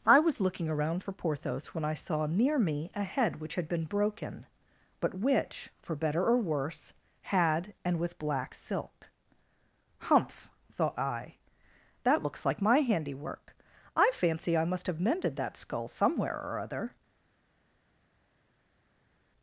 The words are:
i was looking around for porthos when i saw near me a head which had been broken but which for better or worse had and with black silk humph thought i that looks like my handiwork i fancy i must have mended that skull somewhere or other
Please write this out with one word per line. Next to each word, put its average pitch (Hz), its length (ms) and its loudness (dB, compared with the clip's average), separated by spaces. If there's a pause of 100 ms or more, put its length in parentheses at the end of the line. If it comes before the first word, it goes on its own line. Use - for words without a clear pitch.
i 247 140 10
was 311 220 2
looking 180 260 0
around 156 360 0
for - 80 -6
porthos 143 560 -4
when 156 180 -4
i 151 80 0
saw 156 320 -2
near 226 320 2
me 160 380 0
a 202 80 -2
head 175 360 0
which 156 140 -8
had 165 160 -4
been 165 140 0
broken 202 640 -4 (520)
but - 140 0
which 214 560 -2 (100)
for - 160 -4
better 151 280 0
or 233 160 2
worse 160 560 -4 (300)
had 175 500 2 (100)
and 175 160 2
with 170 180 -2
black 143 380 -2
silk - 560 -6 (920)
humph - 500 0 (200)
thought - 280 -2
i 131 380 -4 (680)
that 277 180 2
looks - 240 -4
like - 160 0
my 233 200 4
handiwork 151 760 -4 (380)
i 403 180 6
fancy 165 440 0
i 160 80 2
must 175 240 -2
have 160 100 -2
mended 190 380 0
that 131 200 -4
skull 120 300 -4
somewhere 196 540 0
or 101 180 -4
other 139 380 -6 (2500)